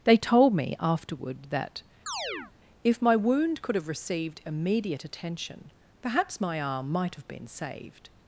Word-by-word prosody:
They 230 0 +10
told 240 +1 +7
me 150 - -1
afterward 145 -4 -3
that, - - -4 1.0
if 235 +1 +3
my 235 -1 +7
wound 275 +8 +2
could 240 - -2
have 165 -5 -2
received 160 0 -4
immediate 165 - -1
attention, 170 +2 -9 0.3
perhaps 255 - 0
my 165 -5 -1
arm 135 0 -3
might 180 +1 -1
have 145 - -18
been 65 -3 -12
saved. - - -11
175 Hz, 145 wpm, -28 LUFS, 155-230 Hz, 1.0 s, They